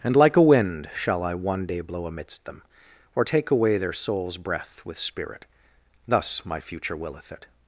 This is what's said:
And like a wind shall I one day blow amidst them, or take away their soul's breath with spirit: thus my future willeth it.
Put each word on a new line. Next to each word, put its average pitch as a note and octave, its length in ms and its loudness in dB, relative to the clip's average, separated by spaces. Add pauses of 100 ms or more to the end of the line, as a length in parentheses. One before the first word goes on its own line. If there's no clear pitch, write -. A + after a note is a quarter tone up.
And B2 120 0
like D3 200 8
a F3 60 8
wind G2+ 540 4
shall F2+ 280 -2
I F2 120 -2
one F#2 300 -2
day F2 160 -6
blow E2+ 260 -8
amidst E2 380 -12
them, - 180 -16 (520)
or B2 80 2
take D3 300 0
away A2+ 260 4
their F#2 160 -2
soul's F#2 440 -4
breath F2 480 -8
with E2 140 -10
spirit: - 460 -8 (640)
thus - 380 0
my D#2+ 160 -6
future - 340 -10
willeth D#2 380 -12
it. - 140 -18 (200)